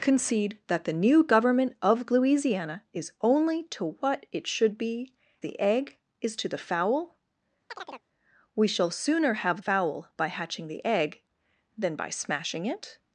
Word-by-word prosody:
Concede 230 -6 +2
that 170 -4 -1
the 165 - -2
new 235 - +6
government 250 0 +4
of 230 +5 +3
Louisiana 250 - +2
is 165 -3 -8
only 310 +8 +3
to 180 - -6
what 275 0 -1
it - - -6
should 220 -3 +2
be 230 +3 -6 0.3
the - - -9
egg 215 +7 +1 0.2
is 230 -1 -3
to 195 - -2
the - - -6
fowl, 230 - -1 1.4
we 215 0 +4
shall 185 -4 +1
sooner 290 - +1
have 180 -2 -1
fowl 195 -3 -1
by 160 - 0
hatching 165 0 -7
the 155 - -10
egg 165 -10 0 0.5
than 185 -7 -2
by - - -6
smashing 160 +5 -4
it? 320 - -7
220 Hz, 150 wpm, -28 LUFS, 180-260 Hz, 1.4 s, new